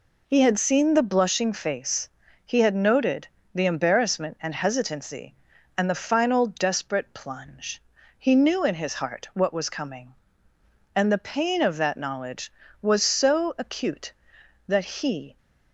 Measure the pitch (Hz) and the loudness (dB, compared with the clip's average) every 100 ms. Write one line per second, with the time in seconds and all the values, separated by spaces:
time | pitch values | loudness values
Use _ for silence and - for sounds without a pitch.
0 | _ _ _ 277 262 208 - 269 302 302 | _ _ _ 4 6 4 2 2 4 2
1 | 220 190 185 - 233 202 160 131 131 - | 4 2 2 0 -2 -2 -6 -6 -6 -6
2 | - _ _ _ - 240 220 196 202 254 | -8 _ _ _ -2 2 4 4 2 2
3 | 226 139 - _ _ 175 185 160 170 208 | 0 -4 -10 _ _ -2 0 2 2 2
4 | 226 - 156 - 160 147 190 254 - 151 | 2 -4 -8 -8 -8 -2 -2 -2 -4 -8
5 | - 131 - _ _ _ _ - 185 175 | -10 -14 -14 _ _ _ _ -4 -2 -2
6 | - 226 240 247 240 - 185 180 - 202 | 0 2 4 2 0 0 -2 -2 -2 -4
7 | - - 139 131 139 139 - - _ _ | -4 -16 -14 -14 -16 -16 -14 -14 _ _
8 | _ _ 262 262 294 370 294 165 147 - | _ _ 2 4 4 2 0 -2 -6 -6
9 | 131 120 - 185 185 165 151 - 143 131 | -6 -8 -10 -2 -2 0 -8 -8 -10 -12
10 | 123 127 _ _ _ _ _ _ _ 196 | -20 -20 _ _ _ _ _ _ _ 0
11 | 208 202 - 277 339 370 240 156 151 - | 2 0 -2 -4 -2 2 0 2 -2 -2
12 | 139 135 127 127 - _ - _ 208 208 | -6 -6 -8 -10 -14 _ -20 _ 0 2
13 | - - 269 311 339 - 254 - 220 143 | 2 2 2 2 0 -6 -10 -4 -4 -4
14 | - _ _ - - _ - 196 185 - | -14 _ _ -20 -20 _ -2 -2 -2 -4
15 | 285 165 139 _ _ _ _ | -2 -2 -8 _ _ _ _